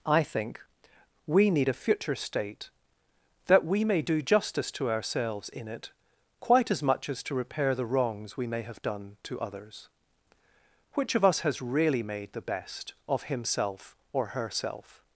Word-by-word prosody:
"I 155 +1 +5
think 110 -7 -5 0.7
we 195 +6 +6
need 140 -6 +3
a - - +2
future - - 0
state 105 0 -5 0.8
that 190 +1 +8
we 195 +6 +1
may 205 -6 +3
do 155 0 +1
justice 205 +9 +2
to 135 -4 -2
ourselves 110 -2 -2
in 115 - -10
it 115 +1 -10 0.5
quite 245 -2 +5
as 200 - +1
much 135 -2 +1
as 135 -2 -4
to 140 - -4
repair 135 +1 0
the 125 -1 -2
wrongs 110 -4 -1
we 125 - -2
may 115 0 -3
have 115 0 -12
done 100 0 -6
to - - -7
others. 105 -1 -9 1.0
Which 280 -3 0
of 230 -4 +2
us 190 -4 +6
has 150 -5 -1
really 135 +1 +2
made 105 -2 -7
the - - -6
best - - -6
of - - 0
himself 110 -6 -2 0.2
or - - 0
herself? - - -5
130 Hz, 165 wpm, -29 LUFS, 110-160 Hz, 1.0 s, that